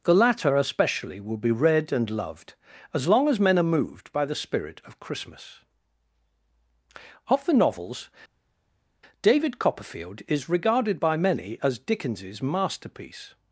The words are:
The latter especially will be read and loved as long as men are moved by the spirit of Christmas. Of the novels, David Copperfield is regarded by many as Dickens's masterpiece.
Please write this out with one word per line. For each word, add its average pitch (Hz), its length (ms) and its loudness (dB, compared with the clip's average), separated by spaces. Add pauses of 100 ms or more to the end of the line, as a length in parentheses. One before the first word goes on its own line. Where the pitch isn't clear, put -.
The 175 120 4
latter 196 400 4
especially - 640 0
will 107 180 -6
be 113 140 2
read 156 400 2
and 117 180 0
loved 90 460 -8 (360)
as 127 160 -2
long 254 220 4
as 233 100 2
men 185 200 4
are 165 140 2
moved 120 380 -2
by 147 140 -2
the 143 140 -6
spirit - 440 -6
of - 160 -20
Christmas. - 600 -12 (1700)
Of 277 180 0
the 349 80 2
novels, 117 560 0 (1120)
David 294 380 2
Copperfield 98 680 -4
is 143 200 -2
regarded 208 520 0
by 160 160 2
many 156 460 -2
as 131 180 0
Dickens's 107 600 -4
masterpiece. - 920 -6 (180)